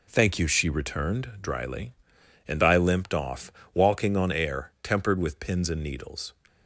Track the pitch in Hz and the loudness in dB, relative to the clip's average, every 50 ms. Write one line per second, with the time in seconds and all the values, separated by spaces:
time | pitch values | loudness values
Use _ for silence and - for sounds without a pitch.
0 | _ _ - 127 113 101 - - 85 76 - - - 82 71 76 71 - - 76 | _ _ 2 4 4 4 4 0 0 2 2 2 0 0 -2 -2 -4 -4 -6 -4
1 | 71 82 104 127 127 123 110 101 92 - 67 60 62 64 64 71 98 123 - _ | -4 -2 -4 -4 -6 -8 -12 -10 -6 -6 -6 -4 -6 -8 -8 -10 -10 -12 -14 _
2 | _ _ _ _ _ _ _ _ _ - 76 76 80 82 87 90 87 90 90 92 | _ _ _ _ _ _ _ _ _ -6 0 4 6 6 6 6 6 4 2 2
3 | 95 - - 80 69 65 65 - - - _ - - _ _ 90 92 101 104 - | 0 -2 -4 -4 -2 -4 -8 -10 -12 -16 _ -20 -20 _ _ 4 4 4 4 2
4 | - 101 101 95 92 90 80 80 80 73 67 69 69 - _ _ - - 110 98 | -2 0 2 2 0 0 0 -2 -2 -2 -4 -6 -8 -10 _ _ -4 -2 -2 0
5 | 95 104 98 92 87 76 - _ - - 92 90 90 85 82 80 76 73 67 - | 2 0 0 2 0 -4 -4 _ -6 -4 -2 -2 -2 -2 -4 -4 -4 -6 -8 -8
6 | - - - - - - _ _ _ _ _ _ _ | -10 -12 -12 -12 -14 -14 _ _ _ _ _ _ _